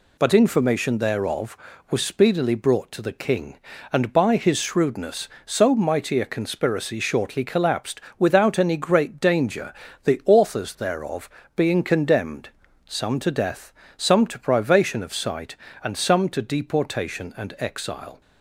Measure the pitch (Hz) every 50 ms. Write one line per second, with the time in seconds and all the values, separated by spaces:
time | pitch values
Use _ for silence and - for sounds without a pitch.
0 | _ _ _ _ 143 127 160 214 233 - - 156 127 123 117 107 - 131 120 107
1 | 113 107 107 104 98 87 76 73 110 120 - _ - - - - _ _ 143 131
2 | - - - - 196 226 202 170 131 117 120 113 - 135 127 104 - _ - -
3 | 110 107 - _ - - 131 92 76 71 - _ _ - - - - - - 135
4 | 123 113 - 165 180 220 233 - - 185 151 - - - - 175 165 147 120 95
5 | 85 80 - - - - - - _ - - - 208 262 277 226 180 156 156 151
6 | - - 151 127 104 - - 117 107 - - _ - 127 107 95 - - 110 110
7 | - - - 120 101 - - 135 127 - - 175 175 170 131 80 _ - - -
8 | - - - _ 175 170 180 190 208 220 - - 185 175 165 151 143 165 180 165
9 | 151 143 - 147 - 180 175 165 135 110 - - - - - - - - - _
10 | _ - 131 - _ - 202 226 208 - - 110 90 - - _ 113 92 87 80
11 | 76 73 80 90 - - - - - _ _ - 165 170 175 180 160 - 170 160
12 | 151 143 160 120 87 80 76 69 - - _ _ _ _ _ _ _ _ - -
13 | 107 107 135 139 - 180 143 123 101 90 85 - - - _ _ - - _ _
14 | - - 180 214 226 - - - _ - 127 117 107 117 175 196 185 - - 117
15 | 92 80 - - - - 85 82 82 - - _ - - - - - 120 101 -
16 | - - 180 180 190 180 - 143 117 - 143 147 143 _ - 151 143 - - 120
17 | 90 82 - - 98 - - - 107 95 - - 123 104 _ - - - 78 -
18 | - - - _ _ _ _ _